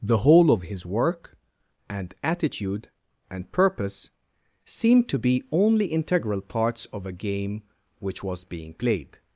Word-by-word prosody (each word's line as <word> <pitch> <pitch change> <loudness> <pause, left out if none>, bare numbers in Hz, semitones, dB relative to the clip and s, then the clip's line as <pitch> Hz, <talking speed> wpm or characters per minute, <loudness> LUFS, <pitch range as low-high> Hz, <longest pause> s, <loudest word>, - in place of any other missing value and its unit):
The 110 +1 +2
whole 160 +8 +8
of 100 -6 +2
his 90 +1 -8
work, 125 - -2 0.5
and 95 -3 -8
attitude, 135 - -2 0.4
and 95 0 -10
purpose, 185 - +1 0.6
seemed 240 +1 +4
to - - 0
be 125 +2 +1
only 210 +6 +4
integral 160 - -1
parts 115 +4 -1
of 100 -3 -10
a 95 - -6
game 100 +2 -5 0.4
which 100 0 -6
was 90 -2 -4
being 80 -3 -11
played. 105 - -3
110 Hz, 140 wpm, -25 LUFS, 95-160 Hz, 0.6 s, whole